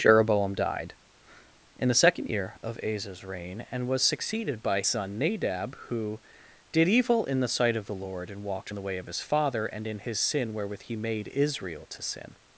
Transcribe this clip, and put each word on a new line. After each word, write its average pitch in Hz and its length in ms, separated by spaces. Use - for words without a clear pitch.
Jeroboam 107 520
died 87 400
in 131 120
the 123 60
second - 320
year 101 380
of 113 180
Asa's 101 420
reign, 92 460
and 123 180
was 131 140
succeeded 151 640
by 101 200
son 101 340
Nadab, 123 580
who 110 300
"did 165 160
evil 233 380
in 131 140
the 127 80
sight 120 280
of 107 80
the 107 100
Lord, 95 360
and 101 120
walked 98 300
in 104 60
the 98 100
way 95 120
of 92 100
his 90 120
father, 139 460
and 107 220
in 107 100
his 113 220
sin 120 340
wherewith 104 280
he 113 140
made 107 300
Israel 101 600
to - 180
sin". - 320